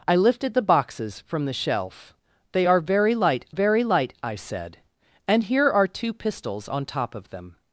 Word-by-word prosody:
"I 175 - +5
lifted 240 +7 +3
the 255 - +3
boxes 120 - +1
from 155 -3 -4
the 135 - -4
shelf. 95 -5 -4 0.4
"'They 185 -1 +2
are 180 +1 +6
very 205 +7 +2
light 175 - +1
very 210 +4 +2
light,' 180 - +1
I 110 - -5
said. 85 -4 -10 0.5
'And 220 +3 +3
here 275 +5 +3
are 200 -1 +4
two 230 +5 -5
pistols 195 - -6
on 140 0 -4
top 125 -4 -5
of 105 -2 -13
them.' 90 -2 -14
180 Hz, 185 wpm, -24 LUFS, -, 0.5 s, are